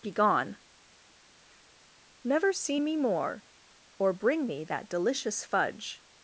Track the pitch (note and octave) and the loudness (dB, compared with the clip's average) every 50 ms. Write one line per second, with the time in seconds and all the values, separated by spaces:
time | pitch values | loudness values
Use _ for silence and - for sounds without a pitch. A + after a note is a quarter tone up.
0 | - G#3+ F3+ - G#3 G#3 F3 B2+ C3 G3+ G3+ - - - - - - - - - | -8 -4 2 4 4 6 4 2 0 -2 -8 -16 -18 -20 -20 -20 -20 -20 -20 -20
1 | - - - - - - - - - - - - - - - - - - - - | -20 -20 -20 -20 -20 -20 -20 -20 -20 -20 -20 -20 -20 -20 -20 -20 -20 -20 -20 -20
2 | - - - - - A#3+ C#4 D#4+ F4 G4 F#4 - - - C#4+ D4 D4 D4+ D#4+ D#4 | -20 -20 -20 -8 -2 0 0 2 2 2 0 0 -2 -2 0 0 0 0 0 0
3 | C#4 A#3 F#3 D#3+ C#3 - - G#3 - - - - - - - - - - - - | 2 2 2 0 0 -2 -6 -8 -14 -20 -20 -20 -20 -20 -20 -20 -20 -20 -4 2
4 | G3 F#3+ F#3 F#3 G#3 A#3 D4+ E4 C#4+ A#3 D3 C#3 D#3+ E3+ D#3 C3+ - - - F3 | 2 2 2 2 2 2 2 2 -2 -2 -4 -6 -4 -4 -6 -6 -4 -4 -2 0
5 | F3 A#3 C4+ - - G#3+ G3+ - - - - F#3+ D3+ - - - - - - - | 0 0 -2 -2 -4 -4 -6 -6 -6 -2 0 0 0 0 -2 -8 -12 -12 -14 -14
6 | - - - - | -20 -20 -20 -20